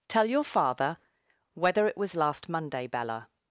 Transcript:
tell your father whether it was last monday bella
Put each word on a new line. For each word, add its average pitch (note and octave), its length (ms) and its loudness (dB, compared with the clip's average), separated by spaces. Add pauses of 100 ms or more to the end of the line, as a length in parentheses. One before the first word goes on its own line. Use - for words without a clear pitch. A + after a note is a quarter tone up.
tell A3 180 2
your C4 180 0
father C#3+ 540 0 (560)
whether F3+ 340 2
it - 100 -2
was G3 180 -4
last D3+ 340 0
monday C#3+ 380 -4
bella A2+ 400 -4 (220)